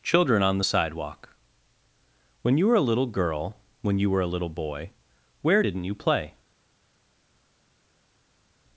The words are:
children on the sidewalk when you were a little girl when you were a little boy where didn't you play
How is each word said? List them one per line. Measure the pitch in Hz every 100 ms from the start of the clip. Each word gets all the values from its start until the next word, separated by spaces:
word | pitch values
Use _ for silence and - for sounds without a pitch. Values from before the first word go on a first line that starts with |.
children | - 175 156 107
on | 98 98
the |
sidewalk | 92 95 82 80 73 73 - _ _ _ _ _ _ _ _ _ _ _
when | 120 139
you | 202
were | 233
a |
little | 131 113 131
girl | 98 87 78 85 - _ _
when | 101 98
you | 101
were | 95
a | 90
little | 87 85
boy | 82 78 73 95 _ _ _ _ _
where | 151 202
didn't | 120 92
you | 90
play | 104 - 127 78 - _ _ _ _ _ _ _ _ _ _ _ _ _ _ _ _ _ _ _ _ _ _ _